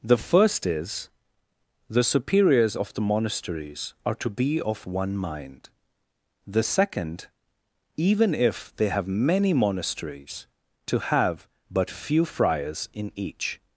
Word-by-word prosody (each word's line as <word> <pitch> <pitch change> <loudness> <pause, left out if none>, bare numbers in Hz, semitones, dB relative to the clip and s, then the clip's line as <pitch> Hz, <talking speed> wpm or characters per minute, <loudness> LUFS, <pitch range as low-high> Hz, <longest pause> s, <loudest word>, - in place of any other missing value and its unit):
The 120 +2 +6
first 185 - +4
is, 85 +4 -3 0.8
the 120 +2 +3
superiors 135 - +4
of 100 - -4
the - - -3
monasteries 100 -8 -3
are - - -1
to 120 - -4
be 135 +9 0
of 110 - -4
one 95 +2 -3
mind. 75 -9 -8 0.8
The 110 +3 +1
second, 110 - -1 0.7
even 205 +4 +3
if 120 -6 0
they 110 - +2
have 100 -2 -2
many 170 - +2
monasteries, 85 - -2 0.4
to - - +1
have - - 0 0.2
but - - -1
few 160 +3 +1
friars 80 - -1
in 105 -1 -6
each. 100 - -5
105 Hz, 125 wpm, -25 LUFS, 90-140 Hz, 0.8 s, The